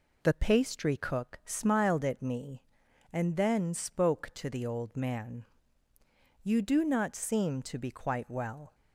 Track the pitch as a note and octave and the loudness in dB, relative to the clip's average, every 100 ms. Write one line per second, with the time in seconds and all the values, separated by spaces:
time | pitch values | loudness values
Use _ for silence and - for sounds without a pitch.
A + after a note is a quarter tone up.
0 | _ _ - - - A3 C4 - D#3 C3+ | _ _ 0 0 4 4 4 -2 -2 -2
1 | - B2+ B2 - - - G#3+ G#3+ G#3 D#3+ | -2 -4 -4 -14 -10 -2 2 4 4 4
2 | C#3 B2 C3 B2 C#3 C3 _ _ _ _ | 0 -2 -4 -4 -6 -14 _ _ _ _
3 | _ F3 F3 E3 G#3 A3+ E3+ E3+ - - | _ -2 0 2 2 2 0 -4 -6 2
4 | F3+ D3 - - C#3 B2 A#2+ A#2 A#2 C3 | 2 2 -4 -8 -6 -4 -4 -4 -4 -4
5 | C3 A#2+ A2+ A#2+ - _ _ _ _ _ | -2 -4 -6 -12 -14 _ _ _ _ _
6 | _ _ _ _ G3 A3+ G#3 D4 D#4+ B3 | _ _ _ _ 0 0 4 2 4 2
7 | G3+ - - A3 F#3 C3+ - C3+ B2+ - | 0 -4 -2 2 2 0 -4 -6 -6 -6
8 | - B2 - B2 A#2 C3+ D3 _ _ | -4 -4 -4 -6 -6 -8 -16 _ _